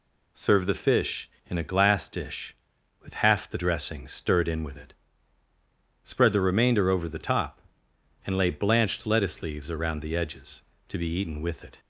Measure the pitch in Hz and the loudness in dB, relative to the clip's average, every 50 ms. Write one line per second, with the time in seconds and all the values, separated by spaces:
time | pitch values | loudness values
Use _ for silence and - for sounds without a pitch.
0 | _ _ _ _ _ _ _ - - - 104 98 92 95 92 - - 135 127 107 | _ _ _ _ _ _ _ -4 4 4 4 4 4 0 -2 0 2 2 2 2
1 | 82 - - - - _ _ _ _ - 90 87 80 - 95 92 98 101 104 95 | 2 -2 -6 -8 -10 _ _ _ _ -6 -4 -4 -4 0 2 4 4 4 4 2
2 | - - - 87 73 67 - - - - - _ _ _ _ _ _ _ _ _ | -2 -6 -8 -8 -8 -6 -10 -12 -12 -14 -16 _ _ _ _ _ _ _ _ _
3 | - - - - - 107 107 101 - - - 85 90 90 85 80 - - 78 71 | -18 -14 -4 2 4 4 4 4 0 -8 -6 -2 0 0 0 0 -4 -8 -8 -10
4 | 67 64 - - - - 95 87 82 85 80 80 78 73 69 71 - _ - _ | -10 -14 -14 -4 0 2 4 4 4 0 -2 -4 -4 -6 -10 -14 -18 _ -20 _
5 | _ _ _ _ _ _ _ _ _ _ _ _ _ _ _ _ _ _ _ _ | _ _ _ _ _ _ _ _ _ _ _ _ _ _ _ _ _ _ _ _
6 | _ - - - 131 113 95 101 92 92 90 107 120 127 123 107 95 92 95 90 | _ -14 2 4 4 4 6 4 2 4 4 4 4 4 4 2 4 2 2 0
7 | 85 82 73 - - - 131 117 80 73 - _ _ - _ _ _ _ _ _ | -2 -4 -6 -8 -4 -2 -2 -2 -2 -4 -8 _ _ -20 _ _ _ _ _ _
8 | _ _ _ _ _ - 95 95 95 90 80 - 104 101 113 117 113 98 - - | _ _ _ _ _ -2 0 2 2 0 0 0 0 2 4 4 2 0 -2 -6
9 | - 107 107 113 101 90 - - - 80 73 73 71 82 82 76 82 82 80 76 | -2 0 2 2 2 0 -4 -6 -6 -6 -6 -6 -6 -6 -4 -2 -2 -2 -2 -4
10 | 71 78 82 85 85 76 - 78 - - - - _ _ _ _ _ _ - 87 | -4 -2 -2 -2 -2 -4 -6 -14 -14 -16 -18 -18 _ _ _ _ _ _ -6 -4
11 | 85 82 82 90 98 82 76 76 80 85 80 - - - - - _ | -2 -2 -2 -2 -2 -4 -4 -4 -4 -4 -4 -6 -12 -20 -20 -20 _